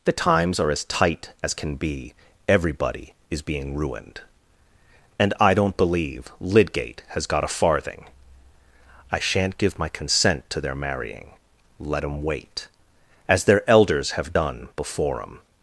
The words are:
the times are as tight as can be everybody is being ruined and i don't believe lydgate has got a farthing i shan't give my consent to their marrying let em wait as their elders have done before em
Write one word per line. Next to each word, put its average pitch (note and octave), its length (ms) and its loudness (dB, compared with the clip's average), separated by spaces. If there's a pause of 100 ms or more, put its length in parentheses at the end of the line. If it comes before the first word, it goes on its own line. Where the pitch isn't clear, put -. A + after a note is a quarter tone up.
the - 60 2
times E2+ 480 0
are D#2 120 2
as D2 140 -4
tight - 440 0 (140)
as D#2 100 -4
can D2+ 220 -6
be C#2 400 -6 (320)
everybody D#2+ 640 0 (160)
is D2+ 140 -6
being C#2 320 -6
ruined C#2 460 -6 (1000)
and G2+ 200 4
i G2 140 6
don't G2+ 240 2
believe E2 480 0 (140)
lydgate F2 720 2
has - 180 -6
got D2 160 0
a - 40 -4
farthing - 600 0 (1040)
i - 80 -2
shan't F#2+ 400 -2
give G2 180 0
my D#2 120 -4
consent D2+ 600 0
to D#2 120 -4
their C#2 120 -4
marrying C2+ 600 -8 (440)
let D2 260 -6
em D2 200 -6
wait - 440 -6 (600)
as - 140 4
their G#2 260 6
elders F2+ 480 6
have E2 160 -8
done C#2 460 -2
before C#2+ 440 -4
em G1+ 200 -16 (220)